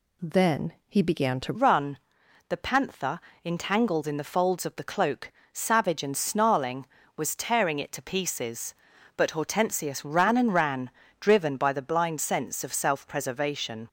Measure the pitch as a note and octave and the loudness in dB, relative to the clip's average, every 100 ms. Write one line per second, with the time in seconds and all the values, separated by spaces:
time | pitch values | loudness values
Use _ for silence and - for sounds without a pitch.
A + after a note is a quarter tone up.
0 | _ _ E3 F#3+ F#3 C#3 E3 - _ G3+ | _ _ 0 4 4 2 -4 -8 _ 2
1 | E3+ E3 C3 B2+ - G#3+ B3+ E3 C#3+ C#3 | 2 2 0 0 -4 2 4 4 0 -10
2 | _ _ _ _ _ F3 - C4 A#3+ - | _ _ _ _ _ -6 0 0 0 -4
3 | C3+ E3 - _ E3+ E3+ - G3+ A#3 D#3+ | -6 -6 -12 _ -6 -6 0 2 2 0
4 | D3+ D3 D3 F3+ F#3 F3+ D#3+ - - - | -2 -6 -2 0 2 0 -6 -8 -8 0
5 | E3 A#2+ - _ _ - - A3+ G3+ D#3+ | 0 0 -10 _ _ -10 2 2 2 -2
6 | C#3 C#3 - G#3 A3+ F#3+ B2+ C3 C3 _ | -4 -4 -2 2 4 2 0 -8 -12 _
7 | _ - D3+ - - A#3 F3+ D3 - - | _ -6 -6 -6 0 2 2 0 -6 -10
8 | - F#3+ F3 - A#2+ A#2 - - _ _ | -6 -4 -4 -6 -8 -6 -10 -12 _ _
9 | - - D#3+ - D3+ G3+ A3 - D3 C3+ | -16 0 0 0 -2 0 0 0 -6 -6
10 | D3 D#3+ F#3+ A#3+ B3 F3 D3+ C3 B2 _ | -2 2 4 4 4 2 2 -2 -6 _
11 | - _ G3+ G#3+ D#3 C3 C#3 C#3 C3 E3 | -20 _ 4 4 4 2 0 0 0 0
12 | E3+ D#3 - F3 A#2 - C3+ - D#3 C#3 | 2 -2 -2 -2 -2 -8 -6 -2 0 0
13 | - D3+ C3+ B2 D3 C#3+ - A2 A2+ | -2 -4 -4 -2 -4 -4 -8 -8 -12